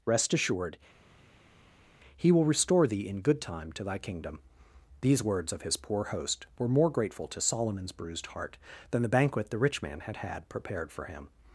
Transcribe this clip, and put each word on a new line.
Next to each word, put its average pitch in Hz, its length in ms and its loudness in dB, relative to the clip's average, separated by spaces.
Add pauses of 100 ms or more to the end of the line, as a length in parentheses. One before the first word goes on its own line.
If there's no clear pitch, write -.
Rest 113 300 2
assured, 90 440 0 (1400)
He 175 140 6
will 165 140 8
restore 156 420 4
thee 101 220 -2
in 98 120 -6
good 143 200 4
time 80 320 -8
to 104 100 -10
thy 98 160 -4
kingdom." 78 400 -8 (640)
These 127 240 4
words 95 280 -2
of 92 100 -8
his - 160 -4
poor 104 260 -2
host - 420 -6 (100)
were 123 120 0
more 147 220 6
grateful 101 360 -2
to - 140 -10
Solomon's 104 500 -2
bruised 85 360 -10
heart - 320 -10 (340)
than 120 100 2
the 117 60 0
banquet 127 420 2
the 113 80 -4
rich 139 240 0
man 73 180 -8
had - 180 -10
had - 300 -10
prepared 87 440 -6
for - 140 -8
him. 73 240 -14 (240)